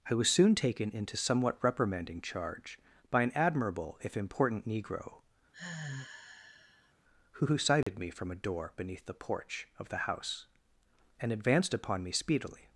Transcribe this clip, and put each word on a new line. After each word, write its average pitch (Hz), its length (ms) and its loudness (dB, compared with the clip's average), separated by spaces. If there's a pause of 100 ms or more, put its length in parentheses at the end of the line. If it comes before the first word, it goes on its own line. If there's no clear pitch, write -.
I - 60 4
was 117 140 2
soon 202 260 8
taken 110 360 0
into 104 240 -6
somewhat 123 480 2
reprimanding 90 580 2
charge - 580 -6 (320)
by 123 100 6
an 123 140 2
admirable, 120 640 0
if - 160 -4
important, 110 500 0
negro, 107 540 -6 (2000)
who - 140 0
who 147 120 2
sighted 139 420 2
me 87 100 -6
from 90 220 -8
a 90 40 -8
door 87 420 -6
beneath 92 280 -8
the 92 80 -10
porch - 540 -8 (100)
of - 120 -12
the - 160 -4
house, - 420 -6 (720)
and 117 120 -2
advanced 127 420 4
upon 98 300 -2
me 90 100 -6
speedily. - 600 -2